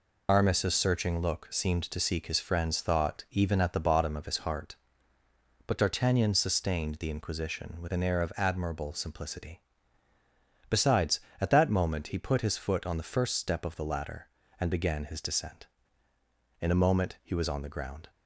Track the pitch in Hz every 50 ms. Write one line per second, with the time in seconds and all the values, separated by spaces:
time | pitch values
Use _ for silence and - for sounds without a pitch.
0 | _ _ _ _ _ - 98 101 98 98 90 - - 95 - - - 98 90 -
1 | - 90 85 85 85 85 78 - - - - - - 95 90 87 - - - 87
2 | - - 90 82 - - - - - - 92 85 82 80 78 - - - 85 80
3 | 78 78 - - - _ - 98 101 92 101 95 90 87 - 90 80 85 80 80
4 | 80 78 76 76 - - - - - 85 78 73 - _ - _ _ _ _ _
5 | _ _ _ _ _ _ _ _ _ _ _ _ _ - 104 - 104 95 - -
6 | 127 127 127 127 113 104 101 - - 95 - - - 101 92 85 78 78 76 -
7 | 82 78 76 76 - - 80 80 80 78 - - - - 82 85 85 87 92 87
8 | 90 90 90 87 85 82 - - 98 92 90 92 90 85 80 76 76 76 78 -
9 | - 80 - - - - - - - 76 82 _ _ _ _ _ _ _ _ _
10 | _ _ _ _ _ _ _ _ _ _ _ _ _ - 113 107 - 139 123 101
11 | 82 73 - - - - - - 95 - - 143 160 139 107 95 87 82 78 76
12 | 76 - - 95 - - 135 123 - 107 - - - - 95 87 - 87 85 82
13 | 80 - - 127 123 - - - - - 87 78 - 80 - - 78 76 73 71
14 | 73 - 76 78 - _ _ _ _ _ _ _ 90 85 90 85 87 85 78 76
15 | 76 - 80 76 - 76 - - - 76 - _ - _ _ _ _ _ _ _
16 | _ _ _ _ _ _ _ _ _ _ _ _ - 85 87 90 90 92 95 92
17 | 92 90 - _ _ - 92 85 82 78 73 71 71 71 71 73 69 65 69 78
18 | - - _ _ _